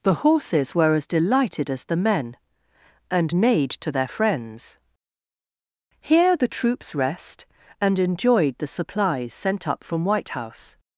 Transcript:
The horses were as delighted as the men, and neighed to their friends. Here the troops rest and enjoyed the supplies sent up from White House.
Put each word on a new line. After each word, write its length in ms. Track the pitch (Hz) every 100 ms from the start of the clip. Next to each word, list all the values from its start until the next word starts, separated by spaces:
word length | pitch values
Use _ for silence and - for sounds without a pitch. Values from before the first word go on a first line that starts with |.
The 120 | 202 170
horses 500 | 302 320 - 156 135
were 200 | 175 160
as 100 | 156
delighted 640 | - 165 175 262 247 - 139
as 160 | 135
the 100 | -
men, 400 | 170 214 185 120 120 _ _ _ _ _ _ _
and 260 | 180 160
neighed 380 | 175 233 202 135
to 200 | - -
their 160 | 131 131
friends. 720 | - 220 147 113 110 - - _ _ _ _ _ _ _ _ _ _ _ _
Here 360 | - 320 359 359
the 100 | 254
troops 480 | - 240 240 -
rest 500 | 147 131 175 - - - _ _ _
and 180 | 196 190
enjoyed 580 | 180 180 247 233 147 123
the 80 | 143
supplies 680 | - 165 214 196 139 120
sent 340 | - 190 196 160
up 160 | -
from 220 | - 165
White 240 | 175 208 -
House. 500 | - 113 - - - _